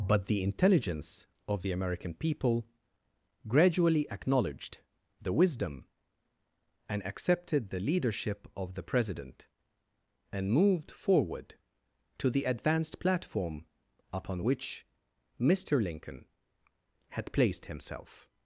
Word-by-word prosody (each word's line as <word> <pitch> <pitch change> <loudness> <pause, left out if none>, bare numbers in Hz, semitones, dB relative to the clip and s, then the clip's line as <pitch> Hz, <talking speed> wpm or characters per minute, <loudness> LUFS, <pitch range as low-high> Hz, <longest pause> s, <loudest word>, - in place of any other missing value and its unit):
But 105 -2 +3
the 105 -1 +1
intelligence 100 - +2 0.2
of 100 -3 -2
the 95 -1 -2
American 90 -2 -3
people 120 - 0 0.8
gradually 160 +3 +5
acknowledged 130 - -1 0.4
the 90 - -2
wisdom 135 - +2 1.0
and 105 -2 -3
accepted 150 - +1
the 95 - -3
leadership 110 - -1
of 95 -1 -6
the - - -7
President, 95 - -2 0.8
and 100 +1 -2
moved 180 +1 +4
forward 180 - +1 0.6
to 130 - +2
the 140 +2 0
advanced 155 +6 0
platform 95 - -2 0.5
upon 95 0 -5
which 130 +4 -1 0.5
Mister 150 0 +3
Lincoln 85 -7 -6 0.8
had - - -7
placed - - +2
himself. - - -9
115 Hz, 105 wpm, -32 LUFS, 95-155 Hz, 1.0 s, gradually